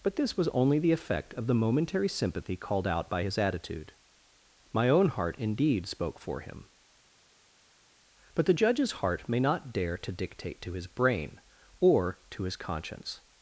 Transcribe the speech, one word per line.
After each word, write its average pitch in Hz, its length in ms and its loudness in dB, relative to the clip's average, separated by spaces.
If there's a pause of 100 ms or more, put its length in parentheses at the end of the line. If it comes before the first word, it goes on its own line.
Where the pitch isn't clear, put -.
But 202 120 0
this 285 200 0
was 170 140 2
only 139 300 4
the 165 120 4
effect - 440 -2
of 117 120 -4
the 127 60 2
momentary 151 560 2
sympathy 92 480 -4
called 98 300 -2
out 85 220 -2
by 90 140 -2
his 98 160 -2
attitude. 87 560 -4 (760)
My 117 180 2
own 175 200 6
heart 85 300 -2
indeed 110 480 0
spoke - 320 -6
for 67 220 -6
him. - 280 -16 (1600)
But 156 120 2
the 185 80 6
judge's 208 400 2
heart - 360 -2
may 117 120 0
not 139 320 0
dare 87 260 -2
to - 140 -8
dictate - 500 -8
to 90 100 -8
his 87 140 -8
brain 113 540 0 (400)
or 107 400 4 (100)
to - 140 -6
his 92 120 -4
conscience. - 640 -8 (220)